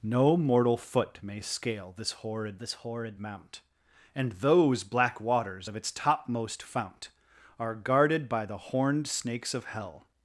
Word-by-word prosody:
No 125 +8 +5
mortal 120 -7 +4
foot - - -2
may 100 +1 -10
scale 100 -3 -4
this 110 - -3
horrid 110 -3 -8
this 120 - -5
horrid 115 -3 -9
mount. 100 -4 -12 0.5
And 130 -4 -2
those 140 - +5
black 120 +3 +2
waters 110 -5 -1
of 110 0 -10
its 110 - -4
topmost 120 -7 -1
fount - - -7 0.5
Are 115 -1 -4
guarded 140 +7 +4
by 115 -3 -2
the 105 - -9
horned 135 +8 0
snakes 120 -3 -2
of - - -5
hell. - - -10
115 Hz, 150 wpm, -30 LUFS, 105-130 Hz, 0.5 s, No